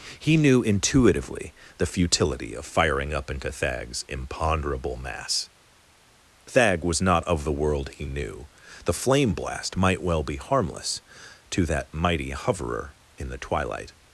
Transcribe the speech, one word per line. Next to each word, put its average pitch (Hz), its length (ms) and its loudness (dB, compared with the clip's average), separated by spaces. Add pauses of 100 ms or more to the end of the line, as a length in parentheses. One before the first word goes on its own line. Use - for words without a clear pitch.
(180)
He 156 180 4
knew 135 240 6
intuitively 98 920 2 (240)
the - 80 0
futility 71 680 0
of 60 120 -10
firing 73 480 0
up 69 160 -4
into 69 220 -6
Thag's 62 560 -6
imponderable 69 880 -4
mass. - 520 -6 (960)
Thag 98 380 4
was 85 180 2
not 90 240 4
of 80 180 0
the 76 80 -2
world 73 380 0
he - 160 -10
knew; 67 440 -8 (380)
the - 80 2
flame 131 400 2
blast - 440 -6
might 95 240 2
well 82 220 0
be 69 140 -4
harmless 78 640 -2 (500)
to 90 140 2
that 76 280 -4
mighty 80 380 0
hoverer 60 640 -4 (220)
in 64 120 -10
the 64 80 -10
twilight. 62 560 -6 (200)